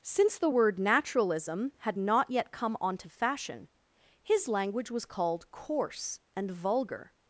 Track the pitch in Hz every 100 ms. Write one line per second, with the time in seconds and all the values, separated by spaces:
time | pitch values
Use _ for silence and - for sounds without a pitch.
0 | - - 403 - 330 247 220 185 196 240
1 | - 254 196 160 160 170 262 _ 220 196
2 | 196 233 - 247 - - 226 226 190 185
3 | 165 - 233 277 - 117 - _ _ _
4 | _ _ - 427 262 208 196 208 226 233
5 | - - 170 170 - - - 302 180 -
6 | - - _ - 196 175 185 240 233 -
7 | - _